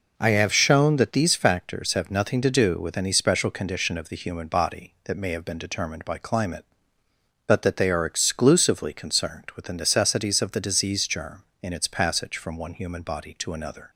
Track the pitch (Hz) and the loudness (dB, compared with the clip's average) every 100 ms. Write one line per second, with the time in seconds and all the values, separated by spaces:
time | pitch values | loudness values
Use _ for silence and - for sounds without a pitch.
0 | _ _ 113 104 104 - - 143 147 147 | _ _ 4 4 4 4 6 6 6 4
1 | 110 - 82 - - 90 - 92 - 98 | 2 2 2 4 4 4 -4 -8 -4 -4
2 | 85 98 101 131 131 131 104 85 85 98 | -2 -2 0 0 2 4 2 2 -4 -4
3 | 92 95 - 92 107 - 92 92 - 85 | 0 2 2 2 0 -4 -6 -4 -4 -4
4 | 78 - - 85 82 90 82 - - _ | -8 -10 -8 -8 -2 0 0 -4 -18 _
5 | - 98 95 85 85 82 90 - 82 80 | -8 -6 -4 -4 -6 -8 -8 -6 -6 -8
6 | - 82 - 113 101 80 _ _ _ _ | -8 -8 -2 -2 -2 -6 _ _ _ _
7 | _ _ _ _ - 104 101 - 95 87 | _ _ _ _ 2 4 4 2 0 2
8 | 80 - - - 127 170 - 95 76 - | 0 0 -2 4 6 6 4 0 -4 -8
9 | 78 - 80 - - - - 87 82 107 | -4 -2 -2 -10 -16 -14 -10 -4 0 2
10 | 104 113 104 98 101 107 98 95 98 98 | 2 0 0 0 -2 -4 -2 -2 0 -2
11 | - - 76 - _ _ 92 82 - - | -2 -4 -6 -14 _ _ -8 -6 -6 0
12 | 85 - - - - 82 80 - 90 85 | 0 0 -6 -10 -8 -8 -8 -6 -8 -6
13 | 85 76 78 - - 80 76 - - | -6 -8 -8 -10 -8 -6 -8 -10 -18